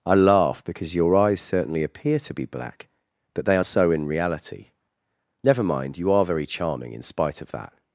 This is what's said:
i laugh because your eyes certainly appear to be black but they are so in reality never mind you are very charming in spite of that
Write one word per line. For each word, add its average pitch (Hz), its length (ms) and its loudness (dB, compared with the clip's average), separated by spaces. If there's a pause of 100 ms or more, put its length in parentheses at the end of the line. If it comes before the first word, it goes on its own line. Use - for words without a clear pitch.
i 90 100 4
laugh 95 480 4
because 85 320 -8
your 85 200 4
eyes 101 260 2
certainly 80 420 -2
appear 147 360 -4
to - 140 -10
be 67 120 -6
black - 420 -12 (460)
but - 120 -6
they 98 100 4
are 92 100 2
so 90 260 2
in 78 160 0
reality 80 600 -6 (760)
never 127 200 2
mind 69 340 -2
you 87 140 -2
are 98 140 4
very 80 200 -2
charming 65 480 -6
in 60 100 -14
spite - 380 -4
of - 100 -14
that - 220 -12 (220)